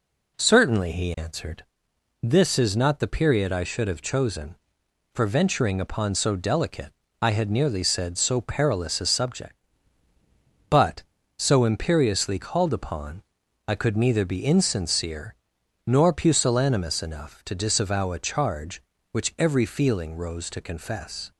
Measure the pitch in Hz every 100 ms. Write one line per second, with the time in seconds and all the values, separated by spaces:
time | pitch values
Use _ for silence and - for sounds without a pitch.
0 | _ _ _ - - 226 185 110 90 85
1 | 87 80 78 - 82 80 - _ _ _
2 | _ _ 117 165 185 - 117 101 139 143
3 | 107 - 160 113 95 92 87 - 104 82
4 | - 135 127 82 76 - _ _ _ _
5 | _ - 110 123 190 - 113 95 90 -
6 | 107 95 113 98 95 151 120 - 76 _
7 | _ _ 117 107 107 107 147 98 87 -
8 | 87 87 - 127 - - 147 98 82 -
9 | 87 - 123 - - _ _ _ _ _
10 | _ _ _ _ _ _ _ 147 92 -
11 | - _ _ - - 139 117 107 - 170
12 | 123 98 - 98 - 170 180 110 - 80
13 | 73 90 _ _ _ _ - 107 120 107
14 | 123 110 92 95 131 185 180 107 87 -
15 | 82 78 107 - _ _ _ _ - 127
16 | 175 - 165 147 131 120 139 113 82 -
17 | 80 76 73 - - 92 107 - 95 101
18 | 95 90 - - 131 78 104 - _ _
19 | _ 113 - - 165 135 110 - 139 101
20 | 80 80 85 85 - - - 85 - 107
21 | 78 - -